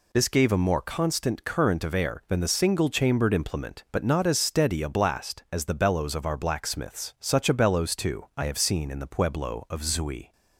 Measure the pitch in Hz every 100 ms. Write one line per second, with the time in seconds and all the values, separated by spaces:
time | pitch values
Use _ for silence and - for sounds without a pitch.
0 | _ 123 123 135 131 98 92 85 - -
1 | 165 - 135 104 - - 135 82 82 92
2 | 76 58 _ 90 87 - 185 185 156 -
3 | 131 123 113 98 80 73 60 - _ -
4 | 110 160 180 143 - 165 147 82 76 82
5 | 98 64 - - _ 85 - 78 98 85
6 | 73 76 78 73 82 78 - - 57 -
7 | - _ - 135 - 123 110 90 82 -
8 | 90 55 - - 73 71 - 90 71 67
9 | 71 - 85 76 65 58 - 80 76 82
10 | 73 64 - _ _